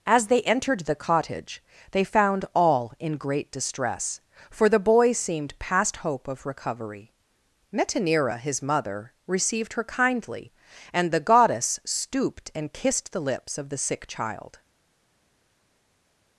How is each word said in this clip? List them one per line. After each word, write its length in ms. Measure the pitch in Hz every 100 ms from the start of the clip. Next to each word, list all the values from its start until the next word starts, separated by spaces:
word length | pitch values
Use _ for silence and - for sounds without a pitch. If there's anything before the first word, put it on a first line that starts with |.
As 220 | - 240 208
they 140 | 247
entered 380 | - 240 - 240
the 140 | 151
cottage, 680 | 151 - 165 - 82 - - _ - -
they 120 | 190
found 420 | 190 220 202 196 -
all 380 | - 170 131 120 -
in 180 | 160 151
great 340 | 139 143 -
distress, 680 | 135 - - 123 92 - - _ - -
for 180 | - 214
the 120 | 214
boy 320 | 190 226 240
seemed 480 | 233 - 160 143 -
past 380 | - 185 208 -
hope 300 | 170 135 -
of 180 | 131
recovery. 680 | 143 131 139 120 110 104 107 _ _ _ _ _ _
Metanira, 680 | 214 381 294 170 160 127 117
his 220 | 135 131
mother, 520 | 139 147 110 101 113 _ -
received 460 | 185 - 226 226
her 100 | -
kindly, 680 | 220 - 254 247 - 104 - _ _ - -
and 200 | 175 175
the 80 | 165
goddess 600 | 160 233 233 117 - -
stooped 680 | - - - 269 185 - -
and 180 | 160 151
kissed 380 | - 269 - -
the 100 | 196
lips 360 | 139 120 - -
of 120 | 143
the 80 | 139
sick 300 | - 143 -
child. 520 | - 110 101 - - _ _ _ _ _ _ _ _ _ _ _ _ _ _ _ _ _